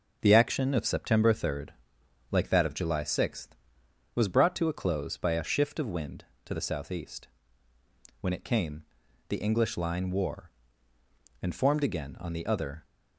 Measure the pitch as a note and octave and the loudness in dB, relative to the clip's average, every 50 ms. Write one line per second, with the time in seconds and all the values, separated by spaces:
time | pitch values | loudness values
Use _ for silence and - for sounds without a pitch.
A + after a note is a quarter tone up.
0 | _ _ _ _ - G#2 G2+ A2+ A#2 - - - C3 C3+ C#3+ A#2 - - - D#2 | _ _ _ _ 6 8 8 8 8 6 0 -2 0 0 0 0 0 0 -4 -4
1 | - - A2+ A2 G#2+ A2+ G#2+ - - D#2 C#2+ C#2+ C#2 - - _ _ _ _ _ | 0 2 2 4 4 4 2 2 0 -2 -2 -4 -8 -10 -16 _ _ _ _ _
2 | _ _ _ _ _ _ - F#2 E2+ - F#2+ F2+ D#2+ D#2 D2+ - E2+ E2 D#2+ D2+ | _ _ _ _ _ _ 0 0 2 4 2 4 4 2 -2 -2 -2 -2 0 -2
3 | D2 - - - A2+ D#2+ - - - _ - _ _ _ _ _ _ _ _ _ | -2 -4 -2 -2 -2 -2 -2 -12 -16 _ -20 _ _ _ _ _ _ _ _ _
4 | _ _ _ A#2+ A2+ F#2+ F2 B2 D3+ F3+ - - E3+ D#3+ D3 - - F#2 D#2+ D2 | _ _ _ 0 0 2 4 4 4 4 2 0 -2 -2 -2 -2 -2 -2 -2 -2
5 | C#2+ - - - - F2 E2 E2 D#2+ - - - D3 - - - C#3+ A2+ F2 E2+ | -4 -6 -8 -4 -2 0 0 0 -2 -4 -2 -2 -2 -2 -2 -6 -4 -4 -4 -4
6 | D2+ D2 D#2 F2 - _ _ _ _ - F#2 F2 - - D#2+ D2 D2+ - F#2 F2 | -6 -6 -10 -14 -18 _ _ _ _ -8 -6 -6 -4 -4 -6 -6 -4 -6 -6 -8
7 | - - - - - _ _ _ _ _ _ _ _ _ _ _ _ _ _ _ | -8 -10 -14 -18 -18 _ _ _ _ _ _ _ _ _ _ _ _ _ _ _
8 | _ - _ _ - F#2 F2+ - _ - B2 A2+ F2 D2+ D2 D#2 - _ _ _ | _ -20 _ _ -4 -4 -4 -4 _ -2 0 0 0 -2 -6 -10 -12 _ _ _
9 | _ _ _ _ _ _ G#2 - - G#2+ A2 A#2 A2+ - - - E2+ E2+ F2 F2+ | _ _ _ _ _ _ -6 -2 0 0 2 2 2 0 0 -4 -2 -2 -2 -2
10 | F#2 F2+ F#2 G2 F#2+ D#2 C#2 - - - _ _ _ _ _ _ _ _ _ _ | -2 -2 0 0 -2 -2 -4 -8 -14 -20 _ _ _ _ _ _ _ _ _ _
11 | _ _ _ _ _ - _ _ - F2+ F2 - B2+ C#3 D3 D3+ C#3+ A2+ F2 E2 | _ _ _ _ _ -20 _ _ -6 -6 -2 0 0 0 2 2 0 -2 -2 -4
12 | C#2+ C2 - - - F2 E2 E2 - - A2 F2 D#2+ C#2 C#2+ D#2+ _ _ _ _ | -6 -8 -10 -8 -6 -4 -4 -4 -2 -2 -2 -2 -2 -6 -6 -12 _ _ _ _
13 | _ _ _ | _ _ _